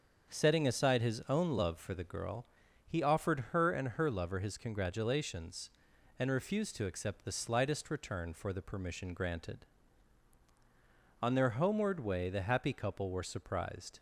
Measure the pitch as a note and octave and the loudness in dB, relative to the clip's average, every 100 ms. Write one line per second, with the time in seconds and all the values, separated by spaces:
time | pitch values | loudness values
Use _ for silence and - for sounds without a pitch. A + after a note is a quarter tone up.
0 | _ _ _ - D#3 D#3+ C#3 - C#3 B2+ | _ _ _ 2 4 4 2 4 4 4
1 | A#2 A2 - C#3+ F3 A#2 E2+ E2 - F2 | 2 0 0 0 2 2 2 0 -6 -4
2 | F2 F2+ F2+ G#2 - _ _ _ - E3 | -4 -4 -4 -6 -10 _ _ _ -2 2
3 | C#3 D#3 - D3 A2 E3+ E3+ D#3 C3+ G#2+ | 4 4 4 0 0 2 4 2 -2 0
4 | D#3 G2 F2 F#2+ G2+ - A#2+ G#2 F#2 A2 | 0 2 -2 -2 -2 -4 -6 -2 -2 0
5 | A2 D3 - F#2 E2 - - _ _ - | 0 0 -2 -8 -8 -10 -14 _ _ -20
6 | - - C3 C3 - G3+ G#3+ - G2 - | -20 -4 0 0 0 -2 -2 -2 -4 -2
7 | G#2+ - - - - A#2 C3+ D3 - D3+ | -6 -4 -6 -6 0 2 2 0 -4 -6
8 | - F#2+ E2+ E2 G2+ F#2 - G2+ F2+ - | -4 -4 -4 -4 -4 -4 -4 -4 -4 -4
9 | F#2 E2+ F2+ E2+ - - - _ _ _ | -6 -2 -2 -2 -6 -12 -14 _ _ _
10 | _ - _ - _ _ - _ _ - | _ -20 _ -20 _ _ -20 _ _ -20
11 | _ _ A#2+ C3 C3 G#2+ F3+ G#3+ G3+ F3+ | _ _ 2 4 4 4 2 4 0 0
12 | G#2+ F2+ F2+ G2 F#2+ B2+ D3 - G2+ - | 0 0 0 0 2 2 0 -2 -4 -2
13 | F#2+ F#2 F2+ G2+ - F#2 F2 - - - | -2 -2 -4 -8 -4 -2 -2 -8 -14 -16